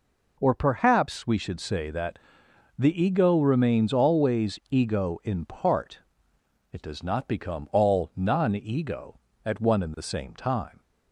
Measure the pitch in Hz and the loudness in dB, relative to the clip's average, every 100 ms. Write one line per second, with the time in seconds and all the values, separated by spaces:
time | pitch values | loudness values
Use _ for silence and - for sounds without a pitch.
0 | _ _ _ _ 135 123 143 120 247 233 | _ _ _ _ 0 2 0 2 4 4
1 | 147 - - 107 - 87 - 92 76 82 | 0 -4 -2 -2 -2 -8 -4 -4 -4 -4
2 | 85 - _ _ _ _ _ - 139 175 | -6 -8 _ _ _ _ _ 0 0 2
3 | 185 185 180 170 139 127 123 113 110 131 | 0 4 4 4 4 4 4 4 2 2
4 | 143 165 139 120 107 - _ 131 117 107 | 2 4 2 2 -2 -6 _ 0 0 0
5 | 92 85 117 92 78 - 180 107 - - | -2 -4 -4 -4 -6 -4 0 0 -4 -20
6 | _ _ _ _ _ _ _ - 80 76 | _ _ _ _ _ _ _ -12 -10 -8
7 | 87 113 - 104 - 80 73 101 104 98 | -4 -4 -4 -6 -6 -8 -2 2 4 2
8 | 80 - 95 151 139 101 - 123 156 73 | -2 -4 0 0 0 -2 -4 -6 -6 -10
9 | - - _ _ 107 104 113 107 82 80 | -12 -20 _ _ -8 0 2 2 0 -6
10 | - 80 67 - 131 123 - - _ _ | -8 -8 -8 -8 -4 -4 -6 -18 _ _
11 | _ | _